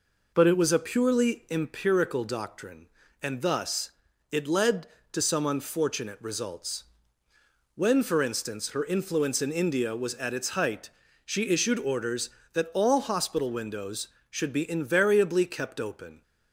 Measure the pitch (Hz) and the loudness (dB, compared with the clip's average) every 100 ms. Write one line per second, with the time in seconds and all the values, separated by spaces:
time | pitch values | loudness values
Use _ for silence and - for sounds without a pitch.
0 | _ _ _ - 170 180 165 165 170 240 | _ _ _ 6 6 6 4 2 2 2
1 | 247 247 240 - _ 165 151 - 196 185 | 4 4 2 0 _ -4 -4 -2 2 4
2 | 165 131 110 117 104 - 95 80 85 _ | 2 -2 -2 -4 -6 -10 -16 -18 -20 _
3 | _ _ 139 131 170 135 92 - - _ | _ _ -6 -2 0 0 -2 -6 -8 _
4 | _ _ _ 151 143 180 226 190 160 _ | _ _ _ -4 0 2 2 0 -8 _
5 | _ - 151 156 147 143 - 165 151 - | _ -4 0 0 0 -2 -4 -2 -2 -2
6 | 113 101 110 107 107 85 - - - _ | -8 -10 -8 -6 -6 -8 -10 -10 -12 _
7 | _ _ _ _ _ _ _ - 202 269 | _ _ _ _ _ _ _ -2 2 4
8 | - 156 131 113 - 107 - 139 151 190 | 4 2 2 -2 -6 -8 -6 -4 -2 -2
9 | 185 165 143 127 139 160 180 131 113 113 | 0 0 0 0 -2 0 0 2 0 -2
10 | 123 120 123 123 - 190 151 107 - _ | -4 -4 -4 -4 -4 0 -2 -2 -12 _
11 | _ _ - 196 220 170 226 233 135 131 | _ _ -6 -4 0 2 2 0 0 -2
12 | 117 120 - - _ 165 165 190 220 277 | -2 -4 -6 -12 _ -4 -2 2 4 4
13 | - 190 - 160 131 117 110 104 98 107 | 2 -2 -2 -2 -2 -2 -4 -6 -8 -8
14 | - _ _ - 151 139 165 165 131 175 | -10 _ _ -6 -4 -2 -2 -4 2 2
15 | 208 208 185 180 180 - 135 - 110 - | 4 4 4 2 0 -2 -8 -6 -8 -8
16 | 87 78 _ _ _ | -16 -18 _ _ _